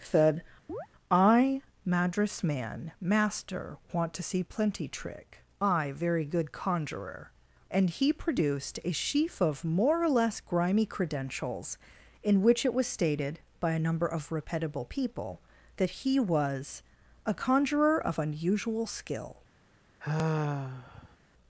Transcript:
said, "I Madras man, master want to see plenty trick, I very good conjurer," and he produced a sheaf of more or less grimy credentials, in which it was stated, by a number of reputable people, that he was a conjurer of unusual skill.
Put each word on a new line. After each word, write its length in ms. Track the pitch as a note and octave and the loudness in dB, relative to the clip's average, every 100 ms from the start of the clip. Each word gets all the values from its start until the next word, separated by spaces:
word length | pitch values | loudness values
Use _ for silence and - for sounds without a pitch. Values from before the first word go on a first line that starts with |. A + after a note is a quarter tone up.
said, 400 | - D#3+ D#3 D3+ - - - G4+ - _ _ | 4 6 6 4 -8 -20 -12 -10 -10 _ _
"I 520 | - G#3 A#3 C4+ C4+ - _ | 6 8 6 4 0 -8 _
Madras 580 | F3+ F3 F3+ F#3+ G#3 - | -2 0 2 0 -2 0
man, 500 | D#3+ C#3+ A2+ - D#3 - | -2 -2 -6 -8 -12 -8
master 800 | F3+ G#3+ G#3+ - - F#3 - C#3+ _ | 0 2 2 -4 -8 -10 -10 -14 _
want 200 | F3 E3+ | -4 -2
to 100 | - | -4
see 200 | - F3+ | -4 -4
plenty 440 | F3+ - G#3+ - C#3+ | -4 -2 -2 -2 -8
trick, 560 | - - - - - _ _ | -8 -10 -12 -18 -20 _ _
I 300 | G3+ F3 C#3+ | 0 2 0
very 340 | C#3 E3+ E3+ D3 | -2 0 0 0
good 260 | E3+ D#3+ | -2 -2
conjurer," 800 | - G3+ F3 D3 - G2 - - _ _ _ _ | -4 -2 -2 -2 -6 -8 -10 -16 _ _ _ _
and 200 | G3 F#3 | 2 2
he 220 | - C4+ | 2 0
produced 680 | - - A#3+ D3 C#3+ - - | 0 -2 0 0 0 -6 -6
a 80 | E3+ | -4
sheaf 500 | E3+ - C#4+ E4 - | -4 0 0 0 0
of 220 | E3 C#3 | 0 0
more 380 | D#3+ E3+ B3 E4+ | -2 2 2 2
or 60 | E4+ | 2
less 300 | B3+ A3+ - | 2 2 -2
grimy 460 | - F3 F3 G#3 G#3+ | -2 0 2 2 0
credentials, 920 | - E3+ C#3+ C3 - C3 F#2+ - - - - - - | -2 -2 -2 -6 -6 -6 -6 -8 -10 -14 -20 -20 -6
in 180 | G#3 G3 | 2 6
which 240 | G#3+ A#3+ C4+ | 6 4 2
it 80 | |
was 140 | A#3+ B3 | 0 -2
stated, 520 | - E3 D3 C#3+ D#3+ - _ | 0 0 0 -4 -6 -16 _
by 120 | E3 | -2
a 80 | D#3+ | 0
number 260 | E3 E3 E3+ | 0 0 0
of 260 | D#3+ D3 | -2 -4
reputable 540 | D#3+ - D#3+ D#3+ D3 - | -6 -4 -4 -4 -6 -6
people, 560 | C#4 B3 - G#2 E3 _ - - - | -4 -4 -4 -10 -10 _ -20 -20 -2
that 140 | F#3 | -2
he 300 | - C4+ C4+ | -2 0 0
was 600 | G#3 D#3 C#3 C3+ C#3+ - _ _ - - - | 2 2 0 -2 -6 -10 _ _ -20 -8 -6
a 80 | |
conjurer 680 | G3 - C4+ C#4 D4 D4+ D#4+ | -4 2 2 4 4 4 4
of 180 | - D#3+ | 0 -2
unusual 680 | D3+ D3+ E3 G#3 A#3 A3 A3+ | -4 -2 0 0 0 -4 -4
skill. 520 | - - A#2+ B2 - _ _ _ _ _ _ D3 D#3 D#3+ D#3 D3 C#3+ C3 C3 B2 - - - _ _ | -6 -6 -8 -8 -14 _ _ _ _ _ _ -4 0 2 0 0 -2 -6 -10 -16 -20 -20 -20 _ _